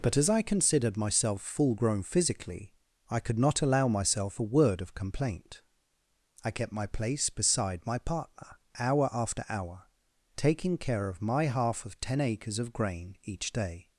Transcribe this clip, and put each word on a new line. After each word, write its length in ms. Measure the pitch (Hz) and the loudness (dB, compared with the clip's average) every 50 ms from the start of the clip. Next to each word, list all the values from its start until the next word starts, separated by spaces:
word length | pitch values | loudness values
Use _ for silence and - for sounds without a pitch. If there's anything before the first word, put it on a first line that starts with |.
But 160 | - 123 - | 0 2 4
as 120 | 139 147 196 | 4 4 4
I 120 | 214 226 | 4 2
considered 560 | 214 - 208 196 - - - 147 120 113 95 | 2 2 2 2 4 4 4 4 2 2 0
myself 440 | 110 107 104 - - - 113 101 95 | 0 -2 2 2 2 2 2 -2 -2
full 340 | - - - - 147 135 113 | -6 -8 0 2 2 2 4
grown 260 | 101 117 113 107 101 92 | 4 2 2 2 2 -2
physically, 720 | - - 175 175 143 107 - - - 90 - 104 - _ _ _ _ _ _ _ - | 0 0 2 2 2 -2 -4 -8 -10 -10 -10 -12 -16 _ _ _ _ _ _ _ -4
I 100 | 117 117 | -4 -2
could 180 | - - 117 | -2 0 2
not 240 | 110 127 147 147 - | 4 4 4 4 2
allow 260 | 156 135 131 135 135 | 2 4 4 4 4
myself 520 | 123 107 101 98 - - 107 98 101 - - | 4 2 2 2 2 0 0 -2 -4 -2 -4
a 40 | 117 | -4
word 380 | 104 117 151 156 117 95 87 | 2 4 6 6 6 4 0
of 120 | 92 - - | -6 -10 -8
complaint. 680 | - 95 95 - - 139 123 90 82 - - - - _ _ _ _ _ _ _ _ _ _ _ _ _ _ _ - - | -6 -6 -4 -4 -2 -4 -4 -4 -8 -12 -16 -20 -20 _ _ _ _ _ _ _ _ _ _ _ _ _ _ _ -8 -6
I 80 | 117 | -6
kept 200 | - - 117 - | -4 -4 -6 -6
my 140 | 101 107 104 | -4 -6 -4
place 440 | - - - 110 113 139 147 - - | -4 -4 -2 -2 -2 -2 -2 -2 -4
beside 560 | - - 107 - - 123 107 95 92 87 - | -2 0 0 2 2 2 0 -2 -2 -6 -4
my 120 | 117 117 | -4 -4
partner 640 | 123 _ - 165 160 - - _ - - - - _ _ _ _ | -4 _ -2 -4 -4 -4 -8 _ -20 -18 -18 -20 _ _ _ _
hour 320 | - 123 127 139 147 139 123 | -4 0 2 4 4 2 2
after 320 | 113 120 117 - - - 110 - | 0 -2 -2 -2 -4 -6 -6 -4
hour, 380 | 110 101 92 85 87 92 - _ _ _ _ _ _ _ _ _ _ | -4 -6 -6 -8 -10 -14 -18 _ _ _ _ _ _ _ _ _ _
taking 420 | - - 143 165 - - 185 180 | 2 2 2 2 2 0 -2 -2
care 320 | - - - 120 104 101 98 | -2 0 -2 0 0 0 -4
of 120 | 92 - | -4 -4
my 240 | 107 107 120 143 160 | -2 0 0 2 0
half 400 | 147 117 131 120 117 113 - - | 0 0 0 0 0 -2 -4 -8
of 140 | - - _ | -12 -12 _
ten 220 | - - 131 143 | -6 -2 0 0
acres 380 | 143 123 110 - - 113 104 113 | 0 0 -2 -2 -4 -6 -4 -4
of 120 | 120 117 | -4 -4
grain 460 | - - 110 98 90 85 85 92 101 _ _ | -2 -2 -2 -2 -2 -6 -10 -12 -14 _ _
each 280 | - 95 - - - | -10 -8 -6 -6 -4
day. 360 | - 120 104 87 85 85 - _ _ | -2 -2 -4 -4 -6 -12 -16 _ _